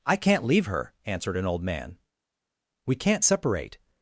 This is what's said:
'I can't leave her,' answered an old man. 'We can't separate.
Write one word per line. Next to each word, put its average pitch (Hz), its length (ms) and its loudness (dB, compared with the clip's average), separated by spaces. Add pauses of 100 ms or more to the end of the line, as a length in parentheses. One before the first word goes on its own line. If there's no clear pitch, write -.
'I 160 120 2
can't 190 260 2
leave 160 220 4
her,' 78 280 -4 (120)
answered 92 320 -4
an 92 80 0
old 87 180 -2
man. 85 340 -6 (880)
'We 131 100 0
can't 202 300 0
separate. 104 560 0 (240)